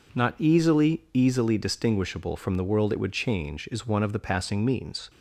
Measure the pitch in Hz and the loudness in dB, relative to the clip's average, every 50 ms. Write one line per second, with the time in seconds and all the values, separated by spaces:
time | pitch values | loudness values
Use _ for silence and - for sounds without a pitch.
0 | _ - - 127 120 120 - - - 151 160 170 160 165 156 151 151 156 160 - | _ -6 -2 0 0 0 0 0 2 4 4 6 6 4 4 4 4 2 2 -2
1 | _ _ - 127 127 131 127 127 117 113 110 101 - 98 - - - 117 110 98 | _ _ 0 2 2 4 4 2 2 2 0 0 0 -4 -4 0 0 0 2 2
2 | 92 - - 92 - 87 82 - - - 92 92 92 95 107 107 107 104 - - | 0 -2 -6 -6 -6 -6 -6 -4 -4 -2 -2 0 0 0 0 0 2 0 0 -2
3 | 104 98 - - - 135 110 90 76 73 80 - - - 123 107 - 117 107 104 | -2 -4 -4 -4 -2 -2 -2 -2 -4 -6 -8 -10 -10 -8 -10 -8 -4 -2 0 0
4 | 107 101 107 104 - - 117 113 - - 107 101 107 131 127 - - 78 - - | 0 0 -2 -6 -4 -2 -2 -2 -2 -2 -2 -2 0 0 -2 -2 -6 -10 -12 -12
5 | - - _ - | -14 -16 _ -20